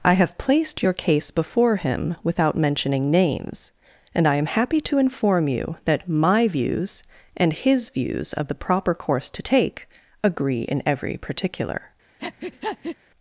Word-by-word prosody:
I 180 - +6
have 180 -2 +2
placed 305 +3 +1
your 185 -1 +3
case 160 -4 +1
before 220 +8 +2
him 160 -1 -2
(without 170 -1 +1
mentioning 140 -2 +1
names); 175 -6 0 0.4
and 170 - +3
I 145 -1 +4
am 145 +1 0
happy 250 - +1
to 290 -1 -1
inform 210 - +2
you 135 +6 -3
that 155 +2 0
my 185 +8 +4
views 175 - -2 0.3
and 175 -3 +3
his 255 - +2
views 130 -2 -3
of 150 -1 -4
the 145 - -3
proper 180 +1 0
course 140 -5 -2
to - - -5
take 265 +1 +1 0.4
agree 140 - 0
in 140 +2 -3
every 145 -3 -1
particular. - - -4
170 Hz, 150 wpm, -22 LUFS, 145-205 Hz, 0.4 s, I